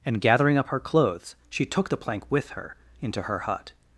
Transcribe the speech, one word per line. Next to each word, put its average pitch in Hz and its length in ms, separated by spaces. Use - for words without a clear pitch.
And 113 160
gathering 139 360
up 135 120
her 135 100
clothes 110 560
she - 160
took - 260
the - 80
plank 104 320
with 143 220
her - 260
into 104 220
her 101 160
hut. - 340